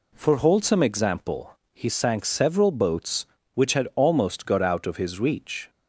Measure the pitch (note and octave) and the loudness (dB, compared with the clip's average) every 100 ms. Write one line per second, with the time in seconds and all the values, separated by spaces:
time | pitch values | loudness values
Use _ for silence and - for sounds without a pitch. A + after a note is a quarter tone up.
0 | _ - - C#3 D3 G3+ - G3 C3 G#2 | _ -4 0 4 4 4 2 2 2 2
1 | G#2 F2 - C#2 - _ _ _ A#2+ - | -2 -2 -4 -8 -10 _ _ _ -6 -2
2 | B2 A2 - - C#3+ F#3 G#3 C3 F#2+ E2 | -2 -2 -4 0 0 2 0 2 0 0
3 | - - - _ _ - C3+ C#3+ B2+ - | -4 -8 -10 _ _ -2 0 0 -2 0
4 | D3 D#3+ F#2+ - - G2 F#2 F2 F#2+ - | 2 2 0 -4 -2 0 2 -2 -4 -4
5 | F2+ F2+ B2+ B2+ - - - _ | -6 -2 -2 -4 -8 -14 -14 _